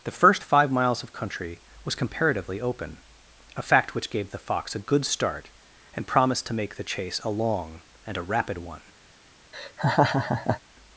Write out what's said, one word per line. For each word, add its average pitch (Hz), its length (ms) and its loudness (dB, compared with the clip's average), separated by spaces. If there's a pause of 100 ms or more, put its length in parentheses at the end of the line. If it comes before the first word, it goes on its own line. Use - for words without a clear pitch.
The 120 80 -6
first 190 320 6
five 143 320 4
miles 127 320 2
of 120 100 -16
country 90 500 -8 (200)
was - 120 -4
comparatively 110 640 0
open, 85 400 -4 (540)
a - 80 -4
fact - 320 4
which - 160 -4
gave 101 200 -4
the - 140 -12
fox - 300 -2
a 110 40 -4
good 139 260 2
start 76 440 -4 (460)
and 110 120 -6
promised 131 400 2
to 120 60 -6
make 107 220 -4
the 104 80 -10
chase - 380 -6
a 110 100 -4
long 98 500 -2 (240)
and 107 100 -10
a 90 80 -4
rapid 101 360 -2
one. 85 240 -12 (2250)